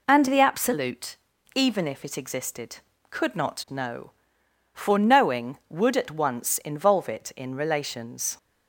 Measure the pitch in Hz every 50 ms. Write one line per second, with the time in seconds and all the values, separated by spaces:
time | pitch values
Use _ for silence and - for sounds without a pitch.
0 | _ - 277 294 285 262 269 269 269 269 269 - - - 247 147 131 123 123 _
1 | - - - _ _ _ _ _ _ _ _ 262 269 262 214 208 170 143 135 -
2 | - 143 - 151 131 - - 131 - - - - 117 113 - - _ _ _ _
3 | _ _ - - 330 294 - 185 143 - - - - _ 135 135 131 120 120 131
4 | - - _ _ _ _ _ _ _ _ _ _ _ _ _ - - - 202 202
5 | 208 220 262 277 247 160 123 120 117 123 - - _ _ - 160 214 254 269 -
6 | - - 151 156 151 139 123 120 - - - - - 151 147 151 170 202 202 180
7 | - - 110 - _ - - - 131 131 131 131 151 160 156 147 139 - - 123
8 | 117 117 127 123 - - - - _ _ _ _ _